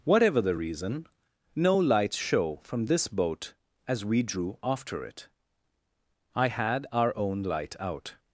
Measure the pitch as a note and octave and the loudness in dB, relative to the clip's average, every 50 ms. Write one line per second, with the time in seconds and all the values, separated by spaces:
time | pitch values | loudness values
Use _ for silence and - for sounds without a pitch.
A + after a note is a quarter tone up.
0 | _ D3 F#3+ A#3 A#3 G3+ D3+ B2 G2+ F#2+ F2 E2 E2 E2 E2 D2 F2 F#2+ C3 D#3 | _ 4 6 6 6 6 4 4 2 2 0 0 -2 -4 -4 -6 -4 -6 -6 -6
1 | E3 - _ _ _ _ _ _ _ _ _ D#3 E3+ F#3 F#3+ G3 F3+ C#3 A#2 G#2 | -8 -14 _ _ _ _ _ _ _ _ _ 2 2 4 4 4 4 4 4 4
2 | G#2 G2+ - - - - D3 A2+ E2+ D#2+ D2+ - _ - - A#2+ A2+ A2+ D#3+ F3 | 4 0 -2 -6 -2 0 2 2 2 0 -4 -8 _ -6 -4 -4 0 0 0 0
3 | - - - G2 F2+ E2 D#2+ _ - - - _ _ _ _ _ _ - C3 A2 | 0 -4 0 0 0 0 0 _ -10 -16 -16 _ _ _ _ _ _ -4 -4 -4
4 | G#2 G#2 A2+ A#2+ A#2+ A#2 - F#2 F2 F#2 G#2 _ - B2+ C3+ C3 - - G2 D2+ | 0 0 2 2 0 0 -4 -4 -4 -4 -6 _ -4 -4 -4 -4 -4 -8 -8 -8
5 | B1+ G#1+ - - - _ _ _ _ _ _ _ _ _ _ _ _ _ _ _ | -8 -10 -14 -16 -20 _ _ _ _ _ _ _ _ _ _ _ _ _ _ _
6 | _ _ _ _ _ _ _ B2 B2+ B2 A2+ A#2+ A2 A2 A#2+ C3+ C#3+ - - A#2 | _ _ _ _ _ _ _ -2 -2 0 0 -2 -2 -2 -2 -4 -4 -2 0 2
7 | A#2+ A#2+ - - G#2 G2 G2 G2 G2 F#2 E2 D2+ D2+ - - - F#2+ F#2 E2 C#2 | 2 2 0 0 -2 -2 -2 -2 -2 -2 -2 -4 -4 -8 -8 -8 -6 -6 -6 -6
8 | _ - - _ _ _ | _ -14 -18 _ _ _